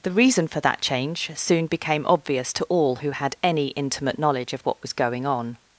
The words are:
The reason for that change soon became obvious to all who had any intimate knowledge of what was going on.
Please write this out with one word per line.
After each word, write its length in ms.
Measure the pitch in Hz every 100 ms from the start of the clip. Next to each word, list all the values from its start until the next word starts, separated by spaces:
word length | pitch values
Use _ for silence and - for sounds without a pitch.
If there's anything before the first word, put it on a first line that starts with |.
The 80 | 185
reason 360 | 185 254 214 160
for 120 | 156
that 200 | 135 -
change 480 | - 131 139 170 -
soon 320 | 156 - 170 160
became 400 | 165 - 151 -
obvious 440 | 175 - 131 127
to 120 | -
all 320 | - 175 143
who 160 | 120 143
had 260 | 131 139 -
any 240 | 180 160 139
intimate 500 | - 139 - 135 -
knowledge 340 | 151 135 123
of 80 | 131
what 180 | - -
was 100 | -
going 340 | - 123 123
on. 320 | 139 127 117 117 _